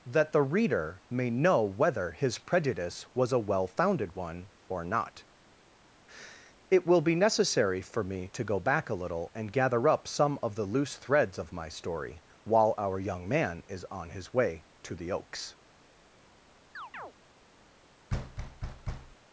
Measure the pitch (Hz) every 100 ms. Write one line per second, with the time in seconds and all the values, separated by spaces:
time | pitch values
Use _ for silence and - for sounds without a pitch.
0 | 123 143 151 156 135 185 226 101 78 92
1 | - 123 123 117 170 147 107 98 165 117
2 | 87 - 131 - - 185 143 95 87 -
3 | - 120 123 127 104 98 92 - 185 185
4 | 98 92 85 87 95 - - 90 85 110
5 | 82 - - _ - - _ _ - -
6 | - - - - - - - 185 165 175
7 | 156 165 208 - 190 - 101 92 95 -
8 | 95 95 92 - 107 98 98 151 143 101
9 | 87 85 87 113 110 131 127 120 143 131
10 | - - 147 143 113 104 98 123 143 -
11 | - 147 113 95 87 87 80 - 98 82
12 | 64 80 _ - 104 110 110 - 101 95
13 | 98 92 90 147 113 85 - 92 - 98
14 | 85 98 87 123 110 80 - - - 87
15 | 85 95 - - - - - - - -
16 | _ _ - - - - _ 1077 855 -
17 | - - _ - - - - - - -
18 | - - - - - - - - - -
19 | - - _